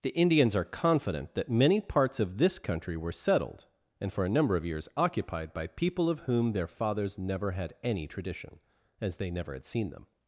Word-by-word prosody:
The - - 0
Indians 155 -10 +6
are - - +2
confident 165 -4 0
that - - -2
many 135 - +6
parts 135 - +1
of 100 -2 -1
this 185 +4 +5
country 85 - -4
were 85 +1 -5
settled - - 0 0.3
and 100 - -4
for 95 - -1
a - - -1
number 140 -2 +4
of 85 -2 -2
years 80 -2 -5
occupied 80 -1 -1
by 80 0 -5
people 175 - 0
of 165 -2 -1
whom 120 -3 +1
their 90 -5 -1
fathers 100 +2 -3
never 95 +1 -2
had 90 -3 -6
any 100 -11 -2
tradition, - - -9 0.4
as - - -4
they 95 - -4
never 85 -4 -6
had 65 -1 -11
seen 110 -5 -2
them. 70 - -17
100 Hz, 205 wpm, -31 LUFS, 85-140 Hz, 0.4 s, Indians